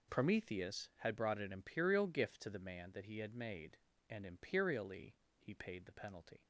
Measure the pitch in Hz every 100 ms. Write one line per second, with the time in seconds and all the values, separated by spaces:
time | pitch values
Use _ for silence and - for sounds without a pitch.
0 | _ - 139 220 - 101 90 - - _
1 | 113 107 110 107 101 95 - - 180 202
2 | 202 147 110 - 110 98 92 90 87 98
3 | 98 107 107 120 117 92 78 - _ _
4 | _ 110 95 87 - 185 190 127 98 92
5 | - - _ _ - 98 - 90 90 -
6 | 107 90 - -